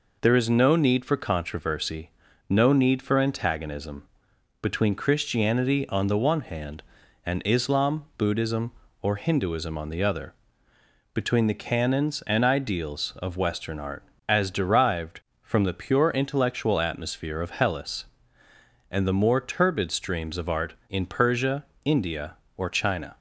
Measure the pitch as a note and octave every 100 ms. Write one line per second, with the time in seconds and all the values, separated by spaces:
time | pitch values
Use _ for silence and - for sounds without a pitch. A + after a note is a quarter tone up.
0 | _ _ A#2 B2 A2+ A#2 C3 E3 C#3 B2+
1 | - - - F2+ E2+ E2+ D#2+ D#2 - D#2+
2 | D#2 _ _ _ _ G2+ B2 C#3+ B2+ C3
3 | - C3+ C3+ - F2+ D#2+ D#2 D2 D2+ C#2+
4 | - _ _ _ _ _ G#2 - A2 G2
5 | - D3 - A#2 G#2+ A#2+ B2+ C#3 C3+ G2
6 | G2 G#2 C3 D#3+ - D#2+ D2 D2+ - -
7 | _ _ - F2 - A#2+ - C#3 C#3 D#3
8 | D3 - G#2 G#2 A2+ A2+ A#2 - - _
9 | G2+ G#2 - D#3 F#2 E2 D#2+ D#2 D#2 E2
10 | G2+ D#2+ C2+ _ _ _ _ _ _ _
11 | _ - - A#2+ A2 G#2 - A#2+ B2 C3+
12 | D3+ C#3+ - A2 B2 C#3 B2+ F2+ D#2 D2
13 | - - F2+ F2 F2 E2+ - D2+ C#2+ C#2+
14 | _ _ - G#2+ F#2+ F#2+ F#2 A2+ B2+ F2
15 | E2 - _ _ _ A2 F#2+ - - C3+
16 | D#3+ C3 C#3 C#3 B2+ - A2+ F2+ E2 -
17 | D#2 - D#2+ D#2 E2+ - A#2+ D2+ - -
18 | - _ _ _ _ - _ _ _ G2
19 | F#2+ F#2+ A2 B2+ - - F#3 D3 E2+ -
20 | - E2+ D#2+ E2+ E2 D#2+ D#2+ - _ F#2+
21 | F2+ - A#2+ A#2+ C3 C#3 - _ C#3+ D3+
22 | F#2 D2+ D2+ - _ - F2+ - G#2 F#2
23 | C#2 -